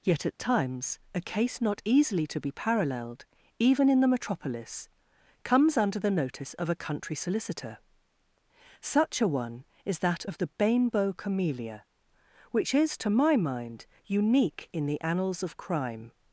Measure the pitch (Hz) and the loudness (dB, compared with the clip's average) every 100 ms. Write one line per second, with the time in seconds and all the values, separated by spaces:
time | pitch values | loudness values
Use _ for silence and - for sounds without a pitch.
0 | - 160 - - 226 233 131 127 - - | 2 2 0 -4 0 2 0 -4 -8 -10
1 | - 175 - 208 240 - 220 208 - 269 | -8 -8 -6 -2 -2 0 -2 -2 2 4
2 | 294 185 156 147 143 - 220 226 151 123 | 4 0 -2 -4 -6 -4 -2 0 0 -2
3 | 117 120 - _ _ _ 240 269 277 262 | -8 -12 -18 _ _ _ 4 6 6 6
4 | 262 254 - 190 147 117 123 - - _ | 4 2 -2 -6 -4 -6 -8 -10 -12 _
5 | _ _ _ _ - 254 311 294 202 196 | _ _ _ _ 2 4 4 4 0 0
6 | 208 185 131 - 135 - 151 170 - 147 | 0 0 -2 -4 -10 -6 -4 -4 -4 -6
7 | - 156 - 214 - 160 120 107 _ _ | -6 -6 -4 -4 -4 -8 -10 -14 _ _
8 | _ _ _ _ _ _ - - - 277 | _ _ _ _ _ _ -20 -10 0 2
9 | 311 - 202 139 117 120 - _ - 175 | 2 0 0 0 -2 -8 -16 _ -4 0
10 | 175 175 - - 175 - 214 247 247 214 | 0 -2 -6 -4 -6 0 2 2 2 2
11 | 196 185 202 190 175 123 113 107 _ _ | 0 -2 -4 -2 -2 -2 -8 -10 _ _
12 | _ _ _ _ - 226 - 277 311 - | _ _ _ _ -4 -2 2 2 2 0
13 | 214 214 302 277 156 123 120 113 - _ | 0 2 4 4 2 -2 -8 -12 -18 _
14 | _ 202 208 269 190 - - 165 147 151 | _ 0 2 4 2 -2 -8 -4 -2 -2
15 | 160 175 190 180 180 - - 165 127 113 | -2 -2 -2 -2 -6 -8 -4 -2 -2 -8
16 | 113 _ _ | -14 _ _